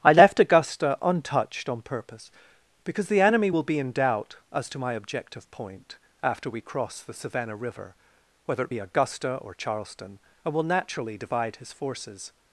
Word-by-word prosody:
I 150 - +11
left 170 +5 +11
Augusta 160 -3 +5
untouched 175 -5 0
on 120 -3 -5
purpose, 115 -2 -10 0.5
because 210 -2 -3
the 200 +2 +4
enemy 205 0 +6
will 165 -4 +1
be 155 -2 0
in 130 -3 -3
doubt 130 -5 0 0.2
as - - -3
to - - -9
my 125 -1 -3
objective 105 -3 -8
point, 95 -1 -13 0.3
after - - -2
we - - -8
cross - - -6
the - - -14
Savannah 115 -4 -6
River, 120 -1 -10 0.5
whether 130 - -2
it 125 - -7
be 120 -3 -5
Augusta 125 +6 -1
or 130 - -10
Charleston, 100 -2 -7 0.3
and 160 - -2
will 160 +1 0
naturally 160 - -2
divide 115 -2 -3
his - - -15
forces. 120 -8 -9
130 Hz, 170 wpm, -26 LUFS, 110-160 Hz, 0.5 s, I